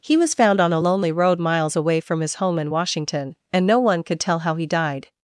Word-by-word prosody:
He 310 +1 +3
was 330 -1 +3
found 210 -8 +4
on 170 -1 +3
a 160 - +1
lonely 175 0 +1
road 175 +1 +2
miles 165 -2 -1
away 160 0 +1
from 165 0 -4
his 155 - -3
home 185 -3 -1
in 150 -1 -4
Washington, 155 -3 -3 0.2
and 185 0 +2
no 225 +4 +4
one 195 -9 +1
could 165 -1 -5
tell 170 -3 0
how 165 -1 -2
he 165 -1 -5
died. 150 -5 -3
170 Hz, 250 wpm, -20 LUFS, 160-185 Hz, 0.2 s, found